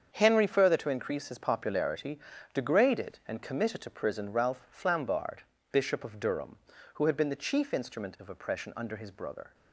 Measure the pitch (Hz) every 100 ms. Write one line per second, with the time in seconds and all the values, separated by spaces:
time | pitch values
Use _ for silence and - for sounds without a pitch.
0 | _ - 214 226 208 - 190 165 147 131
1 | - 143 - 120 - 113 107 95 76 78
2 | 135 151 - - - - 127 170 262 214
3 | 95 - - 110 - 135 220 - - -
4 | 107 104 101 110 123 131 - - 185 170
5 | 113 87 - - _ _ _ 135 135 135
6 | 113 104 107 82 67 - _ - - -
7 | 156 143 151 139 - 277 285 147 123 -
8 | 98 - 98 92 - 92 - - 117 104
9 | 107 92 80 50 50 _ _